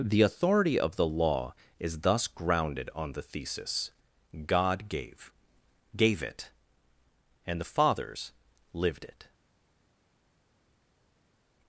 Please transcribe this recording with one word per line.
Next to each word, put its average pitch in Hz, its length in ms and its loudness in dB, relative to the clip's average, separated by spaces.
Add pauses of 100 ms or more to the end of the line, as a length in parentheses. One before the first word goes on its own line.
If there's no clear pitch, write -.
The 104 200 6
authority 175 560 4
of 82 160 0
the 87 100 4
law 78 480 0 (260)
is 80 200 -4
thus 98 260 2
grounded 80 720 -2
on 76 160 -6
the 73 100 -8
thesis: - 720 -10 (560)
God 92 420 0
gave - 420 -10 (640)
gave 107 280 4
it, - 260 -10 (960)
and 85 160 -4
the - 100 -10
fathers 107 600 0 (420)
lived 85 300 -2
it. - 240 -20 (2500)